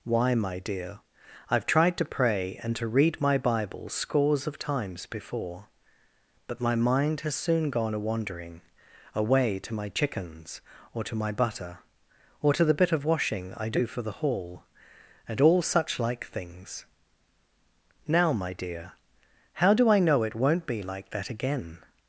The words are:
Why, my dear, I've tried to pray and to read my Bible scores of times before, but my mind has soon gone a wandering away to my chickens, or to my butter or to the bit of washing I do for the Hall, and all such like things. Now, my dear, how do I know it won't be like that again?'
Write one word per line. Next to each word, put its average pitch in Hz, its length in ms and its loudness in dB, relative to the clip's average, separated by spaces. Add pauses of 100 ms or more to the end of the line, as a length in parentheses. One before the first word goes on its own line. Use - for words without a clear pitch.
Why, 120 300 2
my 98 240 0
dear, 95 420 -6 (500)
I've 117 180 2
tried 175 300 4
to 160 80 0
pray 104 580 0
and 117 140 -2
to 117 100 -4
read 139 340 4
my 139 160 4
Bible 107 520 0
scores 147 580 0
of 143 100 -6
times 104 480 -4
before, 104 640 -8 (800)
but 120 120 -6
my 120 140 2
mind 131 480 2
has 151 140 -4
soon 165 340 0
gone 113 240 0
a 107 60 -2
wandering 98 600 -4 (520)
away 110 440 2
to - 160 -6
my 104 160 -4
chickens, 82 720 -6 (320)
or 113 80 -4
to - 140 -6
my 107 160 -2
butter 101 480 -4 (600)
or 143 120 4
to 170 100 4
the 151 100 4
bit 175 180 2
of 143 120 -2
washing 113 540 -2
I 110 100 -4
do 117 180 0
for - 140 -6
the 107 200 -6
Hall, 92 440 -4 (640)
and 113 140 0
all 170 180 8
such - 400 -2
like 120 240 -2
things. 90 640 -12 (1200)
Now, 165 240 4
my 92 220 -2
dear, 87 400 -8 (600)
how 196 200 4
do 233 160 6
I 208 100 6
know 151 240 4
it 110 100 -4
won't 147 320 2
be 110 160 -2
like 95 280 -8
that - 180 -6
again?' 107 520 -4 (280)